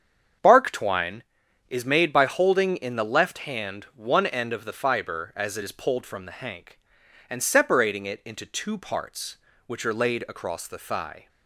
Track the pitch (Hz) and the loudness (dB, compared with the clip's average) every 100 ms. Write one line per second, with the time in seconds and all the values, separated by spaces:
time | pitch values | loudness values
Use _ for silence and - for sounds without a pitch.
0 | _ _ _ _ 185 254 262 - 104 92 | _ _ _ _ 10 10 8 -6 -2 0
1 | 87 107 _ _ _ _ _ 127 120 147 | -2 -8 _ _ _ _ _ -6 0 2
2 | 170 143 135 - 185 190 190 180 123 120 | 4 4 2 4 4 4 2 -2 -4 -4
3 | 107 139 180 - 147 120 101 101 - - | 0 2 0 -4 -10 -8 -8 -10 -16 -14
4 | 110 165 196 127 117 113 107 - 135 117 | 2 2 2 -2 -4 -6 -8 -2 0 0
5 | 90 82 85 - 104 104 98 - - 127 | -2 -10 -10 -6 -6 -6 -10 -6 -4 -4
6 | - 101 92 - 127 90 - _ _ _ | -6 -14 -14 -12 -12 -12 -18 _ _ _
7 | _ - _ 123 - 277 285 143 107 101 | _ -20 _ -6 2 2 4 2 2 -2
8 | 98 104 - 110 104 - - 214 - 101 | -8 -10 -12 -14 -10 -8 -8 -8 -4 -6
9 | - - - - _ _ - 117 117 110 | -6 -12 -12 -14 _ _ -12 -4 -4 0
10 | 120 120 - - 95 85 - 90 - 101 | 0 0 -6 -8 -6 -6 -8 -14 -6 -6
11 | 78 76 - _ | -6 -12 -20 _